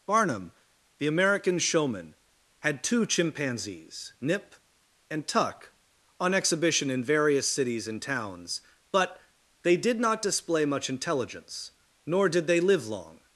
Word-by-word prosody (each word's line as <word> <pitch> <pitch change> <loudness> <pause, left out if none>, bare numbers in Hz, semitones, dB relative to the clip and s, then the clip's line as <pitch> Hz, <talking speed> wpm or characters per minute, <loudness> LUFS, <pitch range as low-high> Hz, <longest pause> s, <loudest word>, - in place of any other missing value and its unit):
Barnum, 195 - +2 0.5
the 145 - -2
American 185 +2 +3
showman, 130 - 0 0.4
had 150 -4 -1
two 235 -2 +2
chimpanzees, 125 - -3
"Nip" - - -3 0.6
and - - -6
"Tuck," - - -1 0.5
on 180 +1 +1
exhibition 170 -6 +3
in 130 -1 -2
various 150 -1 +3
cities 120 -5 -1
and 110 -1 -7
towns, 95 -10 -5 0.3
but 185 -1 +1 0.4
they 175 +1 +5
did 235 +6 0
not 225 -2 +2
display 165 -5 +1
much 140 -2 -2
intelligence, 130 -1 -5 0.3
nor 190 +5 +3
did 175 0 +1
they 175 -1 +5
live 180 - +3
long. 90 -7 -11
150 Hz, 130 wpm, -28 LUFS, 120-185 Hz, 0.6 s, they